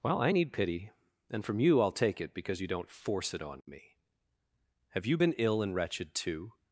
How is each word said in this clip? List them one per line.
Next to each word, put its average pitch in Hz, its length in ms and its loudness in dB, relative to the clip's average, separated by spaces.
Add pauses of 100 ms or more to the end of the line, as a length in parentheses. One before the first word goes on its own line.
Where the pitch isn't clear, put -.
Well, 156 160 0
I 139 120 4
need 175 240 2
pity, 90 380 -2 (380)
and 107 140 -6
from 107 160 -2
you 139 220 6
I'll 98 100 4
take - 300 0
it, 80 120 -8
because 92 280 -6
you 92 60 -4
don't 90 220 -4
force - 440 -4
it 82 80 -8
on 71 240 -10
me. - 300 -18 (920)
Have 95 160 -4
you 156 120 2
been 170 180 4
ill 110 280 2
and 98 120 -2
wretched 85 400 -4
too? 87 400 -4 (180)